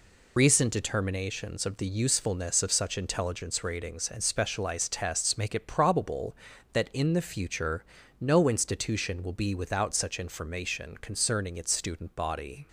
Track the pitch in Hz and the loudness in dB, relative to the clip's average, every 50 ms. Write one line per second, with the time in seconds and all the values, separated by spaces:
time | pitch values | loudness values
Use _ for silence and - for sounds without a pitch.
0 | - - - - - - - 120 131 147 - - 135 117 107 107 - - - 107 | -20 -20 -20 -20 -20 -2 4 6 8 8 8 6 4 4 2 0 -2 0 0 0
1 | 95 95 95 95 95 95 - - - - 85 - - 104 101 - 101 95 98 107 | 0 0 -2 -2 -2 -4 -4 -6 -8 -8 -6 -4 -4 -4 -2 -2 -4 -2 0 0
2 | 117 131 - - - 113 95 90 90 85 - - - 95 - - 101 92 - 104 | 2 2 2 2 2 -2 -2 -2 -2 0 0 0 2 2 2 0 0 0 -2 -4
3 | 95 - - - 92 90 90 - 92 87 - - - 90 85 85 85 82 82 82 | -4 -2 -2 -2 -2 -2 -2 -4 -6 -4 -4 -4 -2 -2 -4 -4 -6 -8 -6 -6
4 | - - - 117 - - - - 107 - - - 98 90 85 85 - - - - | -6 -6 -4 -2 -2 0 2 0 0 0 0 -2 -2 -2 -2 -2 -2 -4 -2 -2
5 | 101 90 82 - - - - - 107 107 - 107 - - - - 147 165 185 156 | -2 -2 0 0 0 0 0 0 -2 -2 -2 -4 -4 -2 2 4 4 6 4 2
6 | 101 - 73 65 - - - - - - - - - _ - 117 107 - - 127 | 0 -2 -4 -4 -4 -4 -6 -12 -20 -20 -20 -20 -20 _ 0 0 0 0 0 0
7 | 139 160 165 175 170 - - 107 92 85 - - 85 80 80 82 - - - - | 2 4 2 2 0 -2 -4 -4 -4 -4 -2 -2 -2 -2 -2 -4 -6 -12 -20 -20
8 | - - - - 123 131 151 175 170 135 113 101 - - - - - - 110 98 | -20 -20 -10 -4 2 6 6 8 8 6 4 4 2 0 -2 -2 0 0 0 0
9 | - - 92 87 90 92 87 - 104 101 98 87 92 - 107 98 107 - - - | 0 -2 -4 -4 -4 -6 -2 0 0 0 0 0 -2 -2 0 0 0 0 0 -2
10 | - 87 - - 92 85 - - 85 78 87 90 90 - - - - 78 - - | -2 -2 -4 -6 -6 -8 -6 -8 -6 -4 -4 -4 -2 -4 -4 -4 -6 -10 -12 -12
11 | - - 101 - - - 117 104 98 90 87 87 82 - - - - 98 82 - | -10 -8 -2 0 2 2 2 0 0 -2 -6 -6 -2 0 -2 0 0 -4 -6 -6
12 | 85 82 _ - 82 80 78 73 73 69 67 69 73 - | -8 -8 _ -2 -2 -2 -2 -4 -6 -10 -12 -14 -16 -18